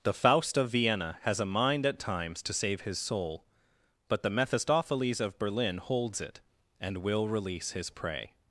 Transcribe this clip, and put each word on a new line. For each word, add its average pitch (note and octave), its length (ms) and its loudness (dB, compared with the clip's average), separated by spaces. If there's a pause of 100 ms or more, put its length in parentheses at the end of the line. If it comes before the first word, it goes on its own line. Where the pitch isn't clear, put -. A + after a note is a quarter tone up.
The G2+ 100 2
Faust C#3+ 440 4
of B2+ 140 2
Vienna A2 500 0
has G#2 180 0
a G#2 60 0
mind C3 400 2
at C#3 140 0
times E2+ 440 -4
to - 100 -4
save G2 280 -2
his G2 160 -6
soul, E2+ 480 -4 (640)
but - 160 0
the G2+ 80 2
Mephistopheles B2+ 920 2
of G#2 160 -4
Berlin G#2 400 0
holds A#2+ 420 -2
it - 220 -10 (380)
and F#2+ 240 -6
will G#2+ 240 2
release F#2+ 440 -2
his F2+ 200 -6
prey. C#2+ 420 -6 (160)